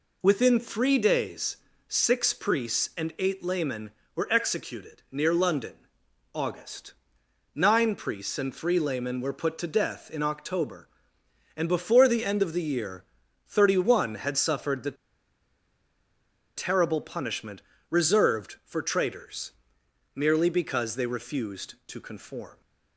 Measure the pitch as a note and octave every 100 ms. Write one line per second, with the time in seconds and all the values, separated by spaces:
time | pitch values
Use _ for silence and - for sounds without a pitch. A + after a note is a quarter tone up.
0 | _ _ F#3 G3 B3+ A#3 A#3 G#3 C4+ C4+
1 | G3+ D3+ G2+ E2+ - - _ _ _ -
2 | - B3+ - - - D#3+ A#2 - - -
3 | D#3+ - F#3+ F#3+ F3 F#3 D3+ A2 G#2+ _
4 | _ - G3 A3+ - D#3+ - A#2 F2 -
5 | _ C3+ D#3 E3+ F3+ D3+ G#2+ - _ _
6 | _ _ _ D#3+ C3+ - - - - _
7 | _ _ _ _ _ C#3 F#3+ A3+ A3+ G3+
8 | - G2+ - - C3+ - E3+ F3 D3 B2+
9 | B2 B2+ C3 C3+ D#3+ D#3+ E3+ G#3 D3 G2
10 | - D3+ D3+ D3 - F#3 C3 F2+ - _
11 | _ _ _ _ _ - D#3+ F3 - A#3+
12 | C4 A#3 G3 G3+ F3+ D#3+ D#3 B2+ G2+ F#2
13 | _ _ _ _ _ - G3+ F#3+ F#3 A3+
14 | A#2+ G#2+ C#3+ C#3 - C#3+ D3 C3+ C#3 -
15 | _ _ _ _ _ _ _ _ _ _
16 | _ _ _ _ _ - - F#3+ E3 D#3
17 | D#3 F3 B2 - A2 G2 _ _ _ E3+
18 | E3 G#3 D#3+ A2 G2 - _ E3 D#3 F#3
19 | C#3 F2+ - - - _ _ _ _ _
20 | _ - D3+ D#3 F3 F3 D#3+ B2+ A2+ A2
21 | B2 A#2+ - C#3+ G#2+ F#2+ - - - A#2
22 | - G#2 - C3 G2+ - _ _ _